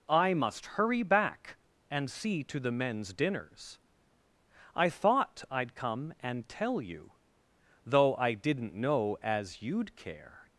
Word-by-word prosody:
"I 170 +5 +6
must 160 +3 -2
hurry 235 +4 +3
back 200 0 +2 0.3
and 140 -2 -2
see 190 - -3
to 145 - -5
the 125 -2 -2
men's 115 -5 -3
dinners. - - -3 0.9
I 170 +2 +4
thought 225 +10 +3
I'd 125 -1 -2
come 135 +8 -5
and 125 -2 -5
tell 220 - -2
you, 85 -4 -13 0.7
though 140 +2 +6
I 125 -2 +2
didn't 115 -2 -2
know 110 -1 +1
as 105 -6 -3
you'd 205 - -4
care." - - -14
135 Hz, 135 wpm, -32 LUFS, 115-185 Hz, 0.9 s, I